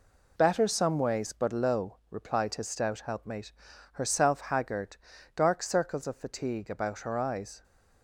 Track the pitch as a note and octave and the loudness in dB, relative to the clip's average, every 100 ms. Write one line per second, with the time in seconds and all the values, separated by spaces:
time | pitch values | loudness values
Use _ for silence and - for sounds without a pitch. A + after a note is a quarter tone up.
0 | _ _ _ - E3 F3+ G#3+ - E3+ D#3 | _ _ _ 4 4 6 2 4 2 4
1 | B2+ A2 G#2+ - A#2 A#2 B2+ A#2 G2 - | 2 0 -2 -2 0 2 2 2 -2 -10
2 | _ A2 - A#2 G#2+ - A2 - A2+ G#2+ | _ -12 -2 0 0 -4 -8 -2 -2 -2
3 | - A2 G#2 A2 G#2 _ - - - - | -6 -8 -8 -10 -10 _ -20 -20 -16 -6
4 | B2 - D3 C#3+ - C3+ B2 G#2 G2 - | -4 4 4 4 0 -2 0 -4 -6 -12
5 | - - - - D#3 F3+ - F3+ E3 C#3+ | -20 -20 -12 2 2 2 0 0 0 -4
6 | C#3 - C3+ - C3 A#2 G2+ G#2 G#2+ G2+ | -6 -8 -10 -6 -4 -4 -6 -4 -4 -4
7 | A#2 A#2 C3 G#2 G#2 - _ _ _ _ | -4 -2 -2 -4 -8 -16 _ _ _ _